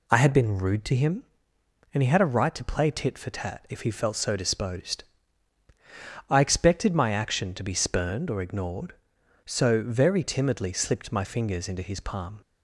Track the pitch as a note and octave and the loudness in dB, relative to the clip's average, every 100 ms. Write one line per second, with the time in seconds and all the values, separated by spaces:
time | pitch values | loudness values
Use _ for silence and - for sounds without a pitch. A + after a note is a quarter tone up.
0 | _ A#2 C#3+ C#3 A2+ G2 F#2+ G#2 - B2 | _ 6 6 6 4 2 2 0 0 0
1 | D3+ G3+ - _ _ _ _ _ _ C#3+ | 0 -2 -8 _ _ _ _ _ _ 0
2 | C3 F3+ F3 A#2+ C#3+ - B2+ - D3+ - | 4 4 4 2 0 -2 -4 0 0 2
3 | C3 - - - G#2 - - A2+ A#2+ G#2+ | -4 -4 -10 -8 -8 -10 -12 -6 -4 -2
4 | A2 A2 - G2+ - - G2 F2+ - - | -4 -2 -4 -2 -2 -2 -4 -6 -8 -10
5 | - _ _ _ _ _ _ _ - - | -10 _ _ _ _ _ _ _ -20 -18
6 | - - - C#3 C#3+ - E3+ F3 A3 E3 | -16 -18 2 4 4 4 4 4 2 2
7 | A#2 G#2 G#2+ - F#2+ F#2 F#2+ F2+ - F#2+ | 2 0 -2 -4 -6 -6 -4 -2 0 0
8 | F2 G#2 F3 G2+ F2+ G#2 F2+ F2 F3+ - | -2 -4 -4 -4 -4 -4 -4 -6 -10 -16
9 | _ _ _ _ - - B2 A2+ A2 A#2 | _ _ _ _ -10 0 4 4 0 2
10 | D#3 G3 - - C3+ A#2 F#2+ F2 - B2 | 4 2 -2 -2 0 0 -4 -4 -2 -2
11 | - G#2+ G2 A#2+ A2+ F2 F2 F#2 F#2 G2 | -2 -4 -2 -4 -2 -4 -4 -6 -6 -8
12 | - G2+ F2 G#2 _ _ | -6 -8 -8 -12 _ _